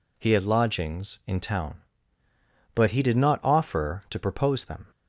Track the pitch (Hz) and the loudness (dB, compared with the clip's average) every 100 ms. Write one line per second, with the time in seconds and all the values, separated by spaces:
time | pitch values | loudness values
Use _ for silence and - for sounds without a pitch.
0 | _ _ 113 107 98 110 117 98 80 85 | _ _ 2 2 4 2 2 -2 -4 -6
1 | 98 - - 95 - 98 78 - _ _ | -8 -10 -4 -4 -2 -4 -4 -10 _ _
2 | _ _ _ _ _ _ _ - 110 123 | _ _ _ _ _ _ _ 0 2 2
3 | 127 117 143 147 147 151 - 80 76 90 | 2 4 2 2 2 2 2 -4 -4 -6
4 | _ - 98 - 139 135 - - - _ | _ -6 -4 0 0 0 -4 -10 -14 _